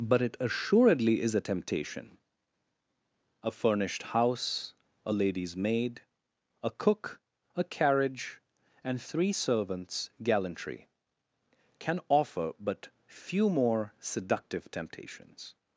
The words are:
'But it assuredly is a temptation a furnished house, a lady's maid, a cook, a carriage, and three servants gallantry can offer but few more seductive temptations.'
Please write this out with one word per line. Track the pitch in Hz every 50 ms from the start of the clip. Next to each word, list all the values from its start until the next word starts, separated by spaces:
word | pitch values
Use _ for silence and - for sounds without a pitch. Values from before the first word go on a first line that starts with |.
'But | 117 110 127 123
it | 123 117 - -
assuredly | 131 117 - - - - - 226 254 233 170 131 113 113 113 -
is | 104 117 107
a | 101
temptation | - - 98 90 - - 101 80 76 - - - 57 57 - _ _ _ _ _ _ _ _ _ _ _ _ _ _ _ _ _ _ _ _ _ _ _ _ _ -
a | 113
furnished | - - - 113 104 104 98 90 - - - - -
house, | 117 120 123 127 - - - - - - - _ _ _ _ _ _ _
a | 107
lady's | 107 101 98 98 90 92 90 87 87
maid, | 92 98 107 113 117 120 120 120 - _ _ _ _ _ _ _ _ _ _ _ _ -
a | 113
cook, | - - - 208 208 - - - - _ _ _ _ _ _ _ _
a | 175 180
carriage, | _ - - 156 143 139 139 135 135 131 127 - - - - _ _ _ _ _ _ _ _
and | - 131 127 123
three | - - - 156 180 202
servants | 196 - - - 123 110 101 95 95 90 90 _ - - - - _ _
gallantry | 113 113 110 101 92 90 85 - - - 62 55 - _ _ _ _ _ _ _ _ _ _ _ _ _ _ _ _ _ _ _
can | - - 165 180 - _
offer | 147 147 151 - - 90 82 80 - _
but | 104 104 95 _ - - _ _ _
few | _ - - - - 175 196 214 208
more | 180 143 127 117 113 110 107 104 _ _
seductive | - - - 113 92 95 117 104 _ _ - 85 - -
temptations.' | - 87 82 80 - - - - - - - - - - - - _ _ _ _ _